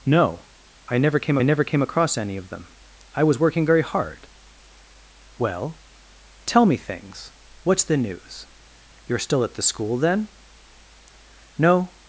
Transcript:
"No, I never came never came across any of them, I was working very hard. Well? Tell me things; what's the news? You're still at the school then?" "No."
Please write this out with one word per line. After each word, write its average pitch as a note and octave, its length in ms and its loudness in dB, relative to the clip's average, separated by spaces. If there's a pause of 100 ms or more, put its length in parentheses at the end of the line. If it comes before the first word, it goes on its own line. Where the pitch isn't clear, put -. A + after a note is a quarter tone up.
"No, C3+ 400 2 (440)
I B2 80 0
never C#3+ 220 2
came C#3+ 220 0
never C#3+ 220 2
came C#3+ 180 0
across D#3 360 0
any G2+ 200 -6
of F#2 120 -12
them, F2 200 -14 (460)
I C#3+ 80 2
was D3 160 4
working D#3+ 260 2
very D#3+ 160 4
hard. F#2 460 -6 (1120)
Well? A2+ 400 -4 (680)
Tell A#3 220 4
me C#3 100 0
things; F#2+ 560 -14 (300)
what's F3+ 220 0
the D#3+ 120 -2
news? - 480 -8 (600)
You're B2 100 -2
still B2+ 260 0
at G#2+ 120 -4
the - 80 -6
school A2+ 340 -2
then?" F3+ 320 0 (1300)
"No." F3+ 360 4 (160)